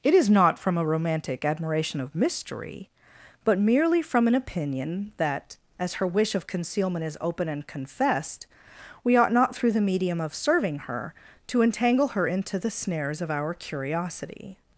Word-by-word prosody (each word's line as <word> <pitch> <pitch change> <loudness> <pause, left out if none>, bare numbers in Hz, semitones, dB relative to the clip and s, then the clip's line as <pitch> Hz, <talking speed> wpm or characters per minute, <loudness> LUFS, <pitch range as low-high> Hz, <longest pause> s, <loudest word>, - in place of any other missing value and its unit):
It 285 +6 +4
is 355 - +6
not 185 -5 +7
from 185 -2 -1
a 165 - 0
romantic 160 -4 -2
admiration 155 0 -1
of 130 +4 -9
mystery, 290 - -4 0.6
but 215 -4 +4
merely 300 +11 +4
from 240 -6 +2
an 235 - +4
opinion 170 - -4
that, 150 -4 -3 0.2
as 180 -1 -3
her 190 - -1
wish 210 +4 +1
of 195 -4 -3
concealment 180 -1 -3
is 155 - -7
open 170 +1 -3
and 145 -1 -6
confessed, 140 - -3 0.6
we 245 0 +5
ought 235 -1 +5
not, 255 +1 +4
through 235 -2 +1
the 220 - +2
medium 185 -4 0
of 155 -1 -5
serving 295 - +1
her, 145 - -7 0.3
to 245 - +2
entangle 240 +4 +3
her 195 -7 0
into 190 +2 -2
the 225 +5 -3
snares 155 -6 -4
of 170 -2 -4
our 150 +2 -2
curiosity.' 175 +6 -7
180 Hz, 170 wpm, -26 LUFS, 160-230 Hz, 0.6 s, not